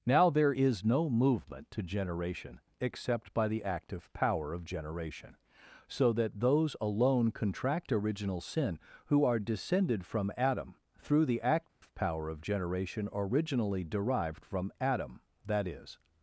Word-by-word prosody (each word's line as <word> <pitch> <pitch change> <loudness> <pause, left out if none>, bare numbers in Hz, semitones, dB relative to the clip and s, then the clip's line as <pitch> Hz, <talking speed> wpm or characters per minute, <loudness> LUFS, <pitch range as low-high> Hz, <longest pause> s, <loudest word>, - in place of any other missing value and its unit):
Now 150 +8 +7
there 150 -1 +5
is 130 -7 +2
no 140 +8 +3
movement 125 0 +1
to - - -4
generation 90 -2 -4 0.2
except 120 -2 -3
by 110 -2 +2
the 110 -1 -3
active 90 -4 -6
power 75 -1 0
of 85 0 -6
generation: 80 0 -7 0.5
so 125 -4 +3
that 110 -2 -1
those 145 +6 +3
alone 115 +2 +3
contract 135 - -2
original 105 -4 -1
sin, 120 - -2 0.3
who 145 0 +5
are 120 -3 +3
descended 115 - 0
from 100 -3 -1
Adam 130 +1 0 0.2
through 150 +2 +4
the 120 -4 0
active 160 +7 -1
power 80 -1 -2
of 80 -1 -7
generation 95 +2 -2
originally 105 - 0
derived 100 -2 -2
from 95 -2 -4
Adam, 130 - -1 0.2
that 105 -2 0
is,. 85 - -10
110 Hz, 140 wpm, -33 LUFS, 95-130 Hz, 0.5 s, Now